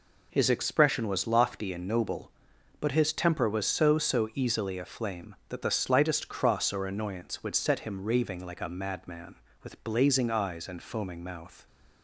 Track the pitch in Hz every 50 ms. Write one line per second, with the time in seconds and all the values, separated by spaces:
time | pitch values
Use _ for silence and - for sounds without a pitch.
0 | _ _ _ _ _ _ - 143 123 127 123 120 - - - - 151 139 - -
1 | 117 104 98 92 - 113 113 117 123 - - - 107 95 90 85 90 95 110 120
2 | 110 98 90 78 65 - _ _ _ _ _ _ _ _ - _ - 147 131 160
3 | 151 - - - - 170 160 - 123 107 101 107 98 - - - 156 151 151 156
4 | - - - 120 110 110 - 139 127 120 - 113 101 95 92 92 90 - - -
5 | 113 104 92 87 90 95 98 _ _ _ 127 - - 107 - - - - 127 135
6 | 147 156 147 - - - - - - 123 107 92 - - - 98 95 95 98 104
7 | 110 104 95 90 90 - - - - 104 - - - - 139 - - 113 98 95
8 | 95 107 120 127 120 - 92 87 90 87 87 - - 85 87 92 95 98 95 90
9 | - - 85 85 85 90 - - _ _ _ _ - - - _ _ 113 110 120
10 | 135 143 131 135 123 117 113 110 101 92 85 82 - - 90 85 - - - 113
11 | 104 92 87 85 87 90 90 82 82 80 - - - _ _ _ - - _ _